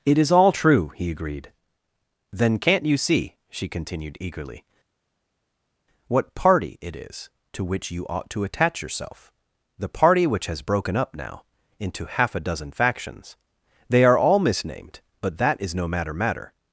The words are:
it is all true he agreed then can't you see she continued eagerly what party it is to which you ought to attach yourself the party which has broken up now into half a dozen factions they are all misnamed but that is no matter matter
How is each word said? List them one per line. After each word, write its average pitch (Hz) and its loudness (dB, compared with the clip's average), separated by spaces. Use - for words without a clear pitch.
it 143 4
is 151 4
all 185 8
true 120 4
he 87 -2
agreed 76 -8
then 113 2
can't 165 2
you 147 2
see 110 -2
she - -8
continued 80 -8
eagerly 76 -10
what 123 0
party 165 0
it 85 -10
is - -16
to 101 -6
which 92 -4
you 87 -6
ought - -8
to 104 -4
attach 160 -2
yourself - -12
the 98 -6
party 180 4
which 117 0
has 80 -6
broken 101 0
up 127 -2
now 71 -12
into 87 -6
half - -2
a 87 -2
dozen 76 -6
factions - -4
they 123 6
are 123 8
all 165 4
misnamed 80 -4
but 90 -4
that 135 2
is 90 -4
no 87 0
matter 82 -4
matter 101 -4